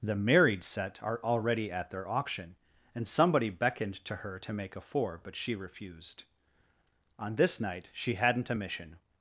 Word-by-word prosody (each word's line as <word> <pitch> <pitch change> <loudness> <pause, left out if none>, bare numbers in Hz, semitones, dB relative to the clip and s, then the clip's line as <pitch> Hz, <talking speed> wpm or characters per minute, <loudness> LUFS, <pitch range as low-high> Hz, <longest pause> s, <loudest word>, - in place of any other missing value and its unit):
The 110 0 -1
married 110 - +6
set 95 +2 -2
are 115 +2 -2
already 115 -2 +1
at 90 0 -5
their 95 0 -7
auction 95 -11 -3 0.4
and 115 -2 -5
somebody 150 - +5
beckoned 100 0 -2
to 105 - -5
her 95 -1 -9
to 110 - -9
make 100 -2 -7
a - - -10
four, - - -3
but - - -14
she 120 - -2
refused. 90 -3 -12 0.9
On 105 +1 -6
this 180 - +4
night 90 -6 -6
she 120 - -2
hadn't 125 +1 +2
a - - +1
mission. 85 -6 -6
105 Hz, 175 wpm, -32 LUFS, 95-120 Hz, 0.9 s, married